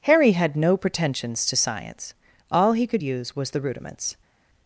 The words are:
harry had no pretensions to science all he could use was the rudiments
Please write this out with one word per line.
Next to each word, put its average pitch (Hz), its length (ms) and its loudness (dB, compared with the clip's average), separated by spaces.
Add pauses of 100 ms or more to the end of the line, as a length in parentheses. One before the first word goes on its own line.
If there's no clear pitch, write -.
harry 294 260 6
had 170 240 0
no 160 200 4
pretensions 139 680 -4
to - 100 -4
science - 600 -6 (360)
all 196 220 4
he 233 140 0
could 220 160 -2
use 127 340 -6
was 139 140 -4
the 147 100 -2
rudiments - 560 -8 (500)